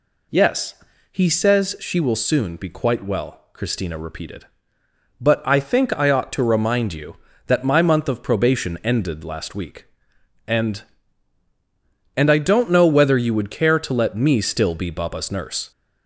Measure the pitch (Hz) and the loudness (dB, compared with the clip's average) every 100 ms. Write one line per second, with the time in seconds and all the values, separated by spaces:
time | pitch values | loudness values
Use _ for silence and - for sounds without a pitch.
0 | _ _ _ 156 190 - - - _ _ | _ _ _ 2 2 0 -12 -16 _ _
1 | _ - 180 - 202 202 190 - - 175 | _ 0 0 2 4 4 2 -6 -4 -2
2 | 139 113 - 151 95 82 92 - 117 120 | 0 0 0 0 0 -6 -10 -2 -2 -2
3 | 98 95 78 - _ - 90 - 90 80 | -2 -6 -6 -14 _ -10 -8 -6 -6 -6
4 | 80 - 82 - - _ _ _ _ _ | -10 -10 -12 -14 -20 _ _ _ _ _
5 | _ _ 131 147 - 139 139 247 262 - | _ _ 0 2 2 0 2 0 0 0
6 | 143 135 - - 117 110 110 120 110 80 | 0 0 -2 -2 2 2 2 0 -2 -6
7 | 76 - _ _ - 127 135 147 175 156 | -12 -16 _ _ 0 0 2 2 4 2
8 | 147 120 - 107 120 135 - 85 117 123 | 2 -4 -2 2 2 2 -4 -4 -2 -2
9 | 90 78 82 78 - 101 80 - _ _ | -2 -6 -8 -10 -10 -8 -10 -12 _ _
10 | _ _ _ _ - 113 113 104 - _ | _ _ _ _ -4 -2 -2 -4 -12 _
11 | _ _ _ _ _ _ _ _ _ _ | _ _ _ _ _ _ _ _ _ _
12 | _ - 147 151 147 220 220 175 175 147 | _ 0 2 2 2 2 4 4 6 6
13 | 143 135 120 107 104 - 160 160 - 123 | 4 2 2 -2 -4 -2 0 0 0 -2
14 | 113 101 143 123 - - 98 82 90 80 | 0 0 2 2 0 0 0 0 -6 -4
15 | 85 82 - 98 76 - - _ _ _ | -6 -6 -6 -8 -6 -10 -10 _ _ _